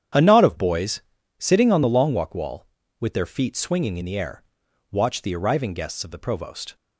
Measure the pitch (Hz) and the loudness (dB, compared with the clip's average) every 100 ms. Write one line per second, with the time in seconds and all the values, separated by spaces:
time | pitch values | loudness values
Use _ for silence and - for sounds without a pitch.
0 | _ 143 170 220 170 - 92 85 101 - | _ 4 6 8 6 2 -2 0 -4 -8
1 | _ _ _ _ - 190 240 180 127 120 | _ _ _ _ 0 4 4 4 2 2
2 | 151 110 78 92 73 65 _ _ _ _ | 2 -2 -4 -6 -8 -10 _ _ _ _
3 | 110 104 87 - 127 - - 180 127 87 | -4 -2 -4 -2 -4 -4 -4 -2 -2 -4
4 | 87 98 78 - _ _ _ _ _ 101 | -6 -6 -6 -10 _ _ _ _ _ -2
5 | 120 - 101 87 98 143 120 87 80 - | -2 -2 -6 -4 -2 -2 -4 -6 -10 -10
6 | 85 85 - 98 - - - - _ | -12 -10 -8 -6 -8 -14 -16 -18 _